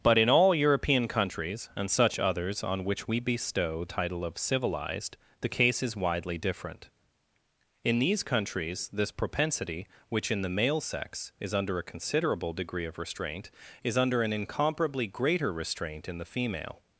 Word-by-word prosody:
But 115 -1 +7
in 110 +1 +7
all 185 +7 +8
European 140 -4 +4
countries 100 -2 -2
and 100 0 -3
such 95 - +5
others 95 +3 0
on 95 0 -2
which 100 0 -2
we 115 +1 +1
bestow 120 -9 -1
title 85 0 -3
of 85 -1 -6
civilized, 130 -2 -1 0.2
the - - -1
case 125 0 +4
is 115 -4 -2
widely 85 -2 -1
different. - - -5 0.9
In 115 0 +3
these 195 +11 +3
countries 95 - -2
this 105 0 0
propensity, 100 - -1 0.2
which 110 0 -1
in 100 -3 0
the 90 -1 -3
male 135 +10 +3
sex - - -6
is - - -4
under 95 -2 0
a - - -7
considerable 85 - -1
degree 90 0 -4
of 80 - -8
restraint, - - -6 0.3
is 125 - 0
under 125 -2 +3
an 110 -1 0
incomparably 140 +4 0
greater 140 - +1
restraint 80 0 -5
in 85 -2 -6
the 85 - -10
female. 125 -6 -4
105 Hz, 160 wpm, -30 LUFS, 90-125 Hz, 0.9 s, all